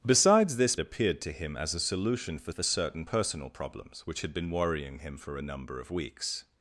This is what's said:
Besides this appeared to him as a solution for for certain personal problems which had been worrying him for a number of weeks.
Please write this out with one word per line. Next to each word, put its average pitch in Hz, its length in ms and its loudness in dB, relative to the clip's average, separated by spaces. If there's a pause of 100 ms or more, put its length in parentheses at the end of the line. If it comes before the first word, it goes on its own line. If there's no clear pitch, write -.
Besides 180 540 6
this 123 220 4
appeared 90 420 0
to 85 100 -8
him 76 260 -6
as 80 160 -4
a 85 60 -4
solution 98 580 -2
for 82 160 -8
for 85 140 -6
certain 80 420 -2
personal 78 460 -2
problems - 540 -10
which - 180 -6
had 78 140 -6
been 85 160 -2
worrying 78 480 0
him 73 180 -10
for 69 220 -8
a 71 40 -6
number 67 380 -8
of 67 100 -14
weeks. - 540 -6 (160)